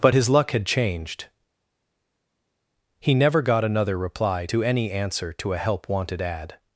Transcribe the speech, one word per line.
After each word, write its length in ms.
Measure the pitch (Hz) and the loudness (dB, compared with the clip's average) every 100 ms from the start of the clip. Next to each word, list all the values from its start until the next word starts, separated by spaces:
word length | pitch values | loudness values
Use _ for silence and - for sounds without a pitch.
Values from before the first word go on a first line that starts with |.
But 140 | 131 | 6
his 160 | 131 120 | 4 4
luck 220 | 143 143 | 2 2
had 140 | 113 | -2
changed; 600 | 98 - 113 85 80 - - _ _ _ _ _ _ _ _ _ _ _ _ _ _ _ _ _ | -2 0 0 -2 -8 -12 -16 _ _ _ _ _ _ _ _ _ _ _ _ _ _ _ _ _
he 160 | - 131 | 0 4
never 260 | 143 156 | 4 2
got 220 | 127 113 | 2 2
another 340 | 110 107 101 92 | 2 0 0 -2
reply 480 | 90 - 104 90 87 | -4 -2 -2 -2 -2
to 160 | 113 | 0
any 260 | 113 123 110 | 0 0 -2
answer 420 | 98 101 - 85 | -2 -4 -4 -8
to 180 | 80 101 | -6 -4
a 60 | 87 | -2
help 300 | 110 98 - | -2 -4 -4
wanted 320 | 98 92 87 | -4 -4 -6
"ad." 380 | 90 82 85 - _ | -6 -6 -12 -18 _